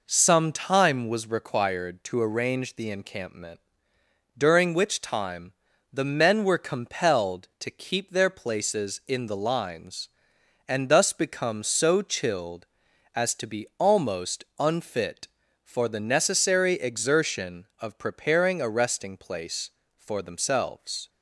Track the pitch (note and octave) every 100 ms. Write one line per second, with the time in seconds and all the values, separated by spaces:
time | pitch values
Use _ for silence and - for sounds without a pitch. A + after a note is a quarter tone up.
0 | - - - E3 D#3+ - - F#3+ F3+ C3
1 | A2+ A2+ A2 A2 - A2+ G2 F2+ F2+ F2+
2 | - B2 A2 A2+ B2 B2+ B2+ - A2 G2
3 | - G#2 F2+ F2 E2+ E2 _ _ _ _
4 | _ _ _ A#2 C#3+ F3 F3+ E3 G3+ -
5 | - A2+ F#2+ F2 F2 _ _ _ _ B2
6 | C#3 D3 E3 G#3+ G3 E3+ - C3 A#2+ -
7 | F3 C3 G2 F2+ - _ - _ - F#3
8 | F#3+ F3 F#3+ F#3 A#2+ G#2+ - G#2+ G2+ -
9 | - B2+ A#2 G2+ G#2+ B2+ F#2+ E2 F2 -
10 | - _ _ _ _ _ - C3+ C3 D#3+
11 | - - D#3+ - B2 G#2+ G#2 - D#3+ F#3+
12 | G3 - B2+ F#2+ F2 F2 _ _ _ _
13 | _ A#2 A#2 - A2 G#2+ G#2+ _ F#3 G#3
14 | B2+ F#2 F2+ - - - D3+ E3 - B2
15 | F#2+ - - _ _ _ _ - A#2+ G#2+
16 | G#2+ C#3+ - F#3 - F#3 F#3 F3+ B2 A#2+
17 | A#2 D#3 D3+ - F#2 F2 F#2+ _ A2+ _
18 | A2+ - - D#3+ F3+ F3+ A#2+ A2 A#2+ -
19 | G2 F#2+ - F2 E2 - - _ _ _
20 | - G#2 F2 F2 - C3 D#2+ - - -
21 | - _